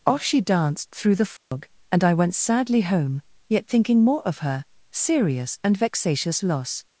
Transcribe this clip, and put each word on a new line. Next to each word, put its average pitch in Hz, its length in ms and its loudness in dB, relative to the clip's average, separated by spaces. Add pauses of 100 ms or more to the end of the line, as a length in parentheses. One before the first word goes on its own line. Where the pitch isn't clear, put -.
Off 262 180 2
she 277 180 2
danced 165 540 0
through 208 200 2
the 208 120 0
fog; - 400 -12 (240)
and 180 120 2
I 175 120 4
went 175 180 2
sadly 240 480 0
home, 156 400 -2 (260)
yet 214 200 -2
thinking 233 360 4
more 269 200 2
of 170 160 -4
her, 139 260 -4 (260)
serious 151 720 -2
and 202 140 2
vexatious 170 640 -2
loss. 151 440 -4 (160)